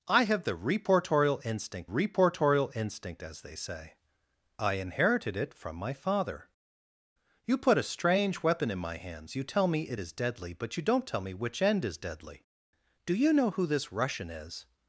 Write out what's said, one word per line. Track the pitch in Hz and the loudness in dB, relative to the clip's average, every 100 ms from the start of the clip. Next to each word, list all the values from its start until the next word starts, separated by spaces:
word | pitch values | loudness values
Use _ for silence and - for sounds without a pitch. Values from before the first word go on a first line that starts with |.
| - | 4
I | 214 | 4
have | 214 214 | 4 2
the | - 85 | 0 -2
reportorial | 104 214 - 185 180 151 147 135 | 0 0 4 4 6 4 4 2
instinct | 117 110 - 92 82 | -2 -4 -6 -10 -4
reportorial | 110 208 - 180 - 147 143 139 117 | -2 0 4 4 6 4 4 2 -2
instinct, | 107 - 92 82 | -4 -4 -10 -10
as | 80 80 | -12 -12
they | 73 78 | -14 -12
say. | - 82 80 _ _ _ _ _ _ - | -10 -10 -12 _ _ _ _ _ _ -2
I | 104 | 0
inherited | 98 92 107 180 240 - 95 | 0 -4 0 2 2 -2 -4
it | 139 | -6
from | - 82 80 | -6 -10 -6
my | 104 | -6
father. | 139 190 202 143 76 - _ _ _ _ _ _ _ _ _ | -4 -2 -2 -2 -8 -14 _ _ _ _ _ _ _ _ _
You | - 247 | -2 2
put | - 175 | 4 4
a | |
strange | - - 175 190 202 - | 2 -2 2 2 2 0
weapon | 160 165 127 | 0 0 -2
in | 95 | -2
my | 85 82 | -4 -8
hands, | 92 80 80 | -10 -12 -8
you | 135 | -8
tell | 139 208 185 | -2 0 2
me | 156 156 | 0 -4
it | 117 | -6
is | 87 | -8
deadly, | - 123 120 87 | -4 -4 -4 -10
but | 87 - - | -8 -6 -2
you | |
don't | 156 254 254 | 0 0 0
tell | 104 | -4
me | 95 | -4
which | 92 117 - | -4 -6 0
end | 196 208 117 | 2 2 -2
is | 78 | -4
deadly. | 87 78 73 - _ _ _ _ _ _ - | -8 -10 -12 -18 _ _ _ _ _ _ -4
Do | |
you | 190 294 | 2 4
know | 302 240 | 4 2
who | 180 170 | 0 0
this | 147 - | 0 -2
Russian | 101 131 - 85 | -2 -2 -2 -8
is?" | 82 80 - - _ | -8 -10 -14 -16 _